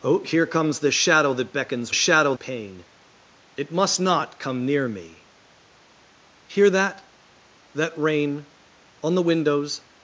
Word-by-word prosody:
Oh, 405 -3 +1
here 165 0 +1
comes 160 -2 -1
the 145 -2 +1
shadow 155 -3 +4
that 130 -2 -5
beckons 120 -4 -5
shadow 155 -6 +4
pain? 105 -10 -12 0.7
It 140 +3 -8
must 195 +1 +2
not 175 -5 0
come 130 -2 -5
near 140 -2 0
me! 85 -7 -14 1.2
Hear 200 0 +4
that? 190 0 -1 0.7
That 160 +2 -3
rain 150 -1 -1 0.6
On 155 +3 -1
the 185 - +2
windows? 150 -4 0
150 Hz, 130 wpm, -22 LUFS, 135-165 Hz, 1.2 s, shadow